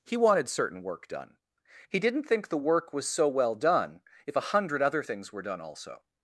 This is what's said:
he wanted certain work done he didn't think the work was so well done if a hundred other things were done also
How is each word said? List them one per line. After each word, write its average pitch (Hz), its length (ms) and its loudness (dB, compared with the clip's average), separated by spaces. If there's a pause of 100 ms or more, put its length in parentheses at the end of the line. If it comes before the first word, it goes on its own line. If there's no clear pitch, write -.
he 240 120 -2
wanted 202 320 6
certain 92 340 -2
work 87 240 -8
done - 300 -12 (520)
he 190 100 -2
didn't 240 240 0
think 214 260 -2
the 165 80 -2
work 160 360 0
was 139 140 -4
so 156 200 2
well 127 280 2
done 107 460 0 (260)
if - 80 -10
a 135 60 2 (100)
hundred 165 300 2
other 143 220 2
things 101 300 -8
were 101 100 -10
done 92 200 -6
also - 420 -14 (200)